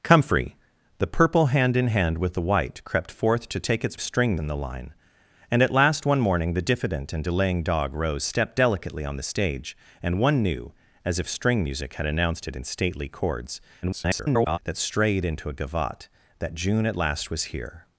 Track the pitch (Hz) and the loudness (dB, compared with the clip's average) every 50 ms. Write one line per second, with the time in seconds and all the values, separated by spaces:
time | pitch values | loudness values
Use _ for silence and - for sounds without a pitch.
0 | - - 165 160 131 - 98 69 62 69 - _ _ _ _ _ _ _ _ _ | 6 6 6 6 6 4 0 0 0 -4 -10 _ _ _ _ _ _ _ _ _
1 | 131 - - - 165 160 - 165 160 131 123 139 127 127 120 127 123 120 107 104 | -4 -2 4 4 4 4 6 4 4 4 4 4 4 4 4 4 2 4 2 2
2 | 87 82 82 82 90 90 - 92 85 87 101 92 69 62 - - - - - 92 | 4 2 2 2 0 0 0 -2 0 2 2 2 0 -2 -8 -14 -10 -2 -2 -2
3 | 90 - - - - 110 113 120 117 - - - - - 117 110 - 110 - - | -2 -2 -6 0 2 2 2 2 -2 -6 -6 -6 0 0 -2 0 0 -6 -6 -6
4 | - - - 123 120 120 95 82 78 73 73 71 71 65 65 64 62 69 - _ | -10 -4 0 0 2 2 2 0 -2 -4 -4 -4 -4 -6 -8 -10 -12 -14 -16 _
5 | _ _ _ _ _ _ _ _ - _ 123 120 127 123 - 131 139 151 156 - | _ _ _ _ _ _ _ _ -6 _ 2 4 4 4 6 4 4 4 2 0
6 | - 143 143 139 120 101 90 85 82 85 85 90 87 - 123 - - 104 87 69 | 0 0 2 2 4 2 2 2 2 0 0 0 0 0 0 0 0 -4 -4 -4
7 | 67 - - 78 78 87 85 92 98 95 90 87 80 92 85 78 71 67 67 76 | -6 -6 -6 -4 -2 -2 0 2 2 2 0 0 0 0 0 0 0 -2 -2 -2
8 | 82 80 73 71 - - - 123 110 - - - 127 120 104 - - 85 - 76 | -2 -2 -2 -4 -6 -4 -2 -2 -2 -2 2 2 2 2 2 0 -4 -8 -8 -6
9 | 73 71 71 69 67 - - - 101 82 69 65 64 - - _ - - - _ | -6 -6 -6 -6 -8 -6 -2 -2 -2 0 -2 -4 -8 -12 -16 _ -20 -20 -18 _
10 | - 87 90 95 117 143 151 131 107 92 73 60 58 - - _ _ _ _ _ | -2 -2 0 2 4 4 4 4 2 0 0 -2 -6 -14 -18 _ _ _ _ _
11 | _ 90 87 90 82 - - - - 123 123 110 85 71 67 69 71 67 - - | _ -2 -2 -2 -4 -6 -8 -2 0 2 2 2 0 0 -2 -4 -6 -8 -6 -4
12 | 73 76 76 82 85 85 82 - - - 69 71 71 - - - 95 90 - 73 | -2 -2 0 2 0 0 0 -4 -6 -8 -8 -8 -10 -10 -4 -2 -2 -2 -2 -4
13 | 73 71 - - - 87 67 58 58 60 - - - _ - - - 90 92 - | -8 -8 -6 -4 -2 -2 -2 -4 -8 -10 -14 -14 -14 _ -16 -6 -4 -4 -4 -2
14 | - 87 - - - 151 131 117 113 - 80 87 - - 85 - - - - 104 | -2 -2 -2 0 0 0 2 2 2 2 -2 -4 -4 -6 -6 -4 -6 -2 2 2
15 | 107 107 101 95 87 85 78 73 - 78 69 - 78 71 82 82 73 - - _ | 2 4 4 2 0 0 -2 -2 -4 -8 -4 -4 -6 -2 0 -2 -2 -2 -4 _
16 | - _ _ _ _ _ _ _ 87 71 78 82 82 95 107 110 110 110 101 87 | -16 _ _ _ _ _ _ _ -8 -6 -6 -2 0 2 2 2 2 0 0 0
17 | 82 76 73 - - - 82 80 - - - 69 58 - - 82 - _ _ | 0 0 -2 -4 -6 -6 -6 -6 -6 -6 -6 -8 -8 -8 -12 -16 -20 _ _